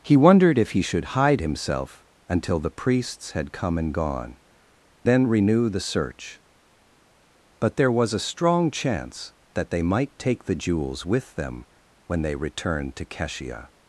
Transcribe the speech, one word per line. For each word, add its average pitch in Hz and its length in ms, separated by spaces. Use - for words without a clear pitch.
He 147 140
wondered 175 400
if 107 140
he 98 100
should 82 340
hide 139 260
himself 69 600
until 87 320
the 78 120
priests - 600
had 76 200
come 85 260
and 80 160
gone, 67 440
then 127 200
renew 113 420
the 98 100
search. - 600
But 113 180
there 131 140
was 117 220
a 104 60
strong 170 520
chance 73 600
that 85 160
they 85 120
might 101 380
take - 260
the 98 100
jewels 73 500
with 113 300
them 64 300
when 85 140
they 78 140
returned 73 640
to - 80
Keshia. 64 640